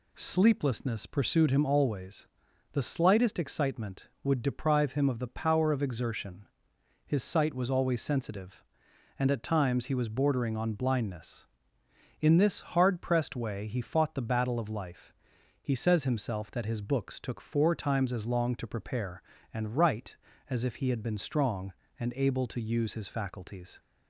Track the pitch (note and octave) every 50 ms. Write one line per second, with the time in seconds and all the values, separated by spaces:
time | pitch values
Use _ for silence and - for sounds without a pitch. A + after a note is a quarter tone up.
0 | _ _ _ - - - - F3 F#3+ A#3 A3 - - C#3 A#2 - - B2+ A2+ G#2+
1 | - - - D3 C3 - - D#3+ D#3+ C#3 C3 C#3+ D3+ C3+ C#3+ D3 C#3+ B2 G#2+ F#2+
2 | F#2 F#2+ - - - _ _ _ _ _ _ _ _ _ - C#3+ B2+ - - -
3 | E3 F3+ G3+ A3 B3 A3 - - D3 - - - D3 C#3 B2+ - A2 G2+ F#2 -
4 | - _ _ _ _ C#3 C#3 B2 A2+ C#3+ - - - D#3 D3+ D3 D3+ C#3 - D3
5 | C#3 C3+ B2 A2+ B2+ - _ - - D#3+ D#3+ D#3+ D#3+ D#3 D3+ C3+ C#3+ C3+ A#2+ A2
6 | B2 A#2 G#2+ - - G2 F2+ G2 G2+ _ _ _ _ _ _ _ _ _ _ _
7 | _ _ D3+ C3+ - - - E3+ D3+ D#3+ - B2+ B2 A#2+ C3+ C3 C3+ C3 B2+ A2+
8 | - - D3 C3+ - - G#2+ G2+ F#2 F#2 - - _ _ _ _ _ _ _ _
9 | _ _ _ - C3+ C3+ C#3+ C3 - - E3 D#3+ C#3+ C3 B2 B2 - - C3+ B2+
10 | A#2+ A2 G#2+ B2+ C#3 C#3+ C3+ B2+ A#2+ A#2 A2 A2 A2+ A2+ G#2+ G2 B2+ C3 C3 B2+
11 | A#2 G2+ F2+ E2 - - - - - _ _ _ _ _ _ _ _ _ _ _
12 | _ _ _ _ - D#3 E3 E3+ G3 G#3 - - - - - F3 F3+ F#3+ F#3 F3
13 | - - E3+ E3 D3 - - B2+ A#2 G#2+ G2+ G2 G#2 G#2+ G2+ B2+ A#2+ - - D#3+
14 | D#3 - _ C#3 A#2+ A2+ B2 B2 B2 B2 A#2+ A#2+ A2 G#2 A2 G#2+ F#2+ F2 F2 -
15 | - - _ _ _ _ _ _ _ _ _ _ _ - C3+ - - F3+ F3+ E3
16 | - C3+ A#2+ A2 - - A2+ G#2+ G#2+ - - B2 G#2 G#2+ A2+ G#2+ G2+ G#2 C#3 A#2+
17 | - - - - - - A#2+ - - - - C#3+ D3+ E3+ E3+ - - D3 C#3 C3+
18 | C3 A#2+ B2 A2+ G#2 A2+ B2 A#2+ A#2+ B2 A#2+ - - A2 - A2 - - - B2
19 | G#2 F#2 F2+ - _ - - - - _ - A2+ A2 G#2+ A2 C#3 F3 D#3 A2+ A2+
20 | - - - _ _ - - _ _ - C3 A#2 A#2 B2+ - - C#3 B2+ B2 A2+
21 | G#2 A#2 G#2+ G#2 - - - D3+ C#3+ B2 G#2 F#2 F#2+ F#2+ - _ _ _ _ -
22 | A#2+ A#2+ - C3 C3+ C#3 B2+ B2+ C3 - - B2 A2+ A2 A#2 A#2 A2+ G#2+ - A2+
23 | G2+ - - A2+ G2+ G2 - G2 F2+ - G#2 F#2 F2 - - - _ _ _ _
24 | _